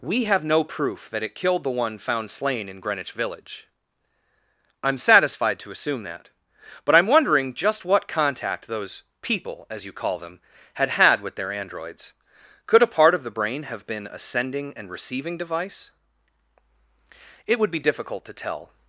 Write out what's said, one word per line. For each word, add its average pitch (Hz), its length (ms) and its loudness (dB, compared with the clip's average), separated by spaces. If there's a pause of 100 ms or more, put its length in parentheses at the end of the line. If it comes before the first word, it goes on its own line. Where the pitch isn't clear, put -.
We 208 200 0
have 202 200 2
no 156 200 4
proof 135 480 -4
that 107 100 -4
it 107 140 -6
killed 180 280 0
the 135 80 0
one 117 280 -2
found 113 320 -4
slain 127 360 -4
in 95 120 -12
Greenwich 98 320 -6
Village." 98 560 -8 (1120)
"I'm 135 160 0
satisfied 131 640 4
to 104 120 -14
assume 127 300 -4
that. 85 280 -12 (560)
But 147 100 6
I'm 175 100 8
wondering 180 480 4
just 196 320 -2
what 190 220 6
contact 135 580 -2
those 107 380 -6 (180)
'people,' 92 480 -4
as 104 160 -10
you 98 80 -12
call 98 240 -2
them, 85 240 -14 (320)
had 135 160 2
had 143 320 6
with 101 140 -8
their 95 160 -4
androids. 87 640 -10 (520)
Could 226 160 6
a 240 60 6
part 160 260 6
of 165 80 -2
the 123 80 -8
brain 110 400 -4
have 107 160 -10
been 107 220 -8
a - 100 -12
sending 135 560 -4
and 101 160 -14
receiving 135 460 -8
device?" 170 540 -8 (1600)
"It 226 120 2
would 214 120 2
be 156 160 -2
difficult 117 380 -2
to 107 100 -16
tell. 82 380 -8 (160)